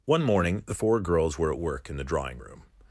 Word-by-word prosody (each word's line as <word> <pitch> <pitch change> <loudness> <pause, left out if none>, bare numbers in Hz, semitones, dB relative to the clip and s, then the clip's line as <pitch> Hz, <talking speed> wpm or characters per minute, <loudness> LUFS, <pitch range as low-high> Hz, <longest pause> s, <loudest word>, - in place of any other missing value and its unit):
One 160 +4 +4
morning 100 -5 +2
the - - -6
four 110 +2 +2
girls 85 -4 +1
were 80 -2 +1
at - - -6
work 85 - -6
in 70 - -8
the 70 - -6
drawing 65 -1 -4
room. - - -19
85 Hz, 250 wpm, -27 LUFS, 80-105 Hz, -, One